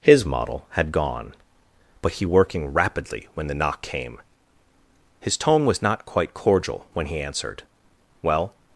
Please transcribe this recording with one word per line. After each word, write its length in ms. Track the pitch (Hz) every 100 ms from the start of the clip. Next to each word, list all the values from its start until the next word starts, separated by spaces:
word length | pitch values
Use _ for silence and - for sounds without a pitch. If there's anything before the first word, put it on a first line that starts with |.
His 240 | - 147
model 400 | 85 62 58 60 -
had 200 | - 78
gone, 440 | 78 71 60 50 - _ _ _ _ _ _
but 120 | 95
he 120 | -
working 480 | 92 92 95 - 73
rapidly 560 | 73 92 87 69 - -
when 140 | - 73
the 80 | 71
knock 260 | 76 -
came. 400 | - 71 62 57 _ _ _ _ _ _ _ _ _ _
His 200 | - -
tone 260 | - 156
was 160 | 139 -
not 240 | 104 110
quite 300 | - - 82
cordial 520 | - - 95 80 53 -
when 140 | - 73
he 140 | 80
answered. 420 | 71 - 57 50 - _ _ _ _ _
"Well?" 320 | 82 78 95 _ _